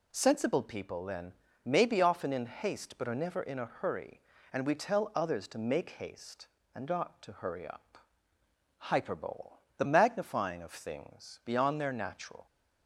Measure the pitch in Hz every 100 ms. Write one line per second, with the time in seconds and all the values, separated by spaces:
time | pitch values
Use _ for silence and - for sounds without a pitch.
0 | _ - 262 302 - 151 113 107 95 90
1 | 92 92 90 - _ _ 120 147 233 214
2 | 175 170 151 135 117 - 208 139 - -
3 | 120 117 175 185 - 135 117 - 180 110
4 | 65 - _ - - 131 135 147 - 208
5 | 208 151 165 120 - 113 110 151 180 -
6 | 87 - - - - _ _ - 139 175
7 | - _ - 95 92 87 78 - _ -
8 | _ _ _ _ _ _ _ _ - 151
9 | - 82 - - - - _ - 151 160
10 | 233 233 - 123 95 87 85 - 87 73
11 | - - - - - 120 139 151 143 123
12 | 95 - - - - _ _ _